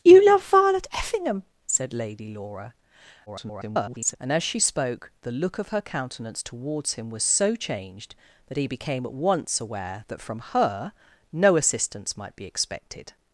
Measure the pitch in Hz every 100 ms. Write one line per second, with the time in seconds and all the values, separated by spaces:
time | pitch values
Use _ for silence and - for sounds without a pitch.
0 | 349 381 403 403 - 381 392 381 - -
1 | - 440 339 196 - _ - - 131 120
2 | 110 107 107 104 101 98 107 _ _ _
3 | - - - 98 107 104 107 107 104 120
4 | - - 127 156 - 233 - - 131 120
5 | - _ 123 123 180 - - 208 - 151
6 | 127 - 113 - - 120 135 151 - -
7 | 113 110 - - 202 226 - 107 95 95
8 | - - _ _ _ 139 139 127 - 131
9 | 127 131 180 175 - - 110 104 92 98
10 | - 92 - 113 - 247 175 98 165 _
11 | _ _ _ 156 196 165 - 117 - 104
12 | 95 - 101 - 98 - - - _ -
13 | - _ _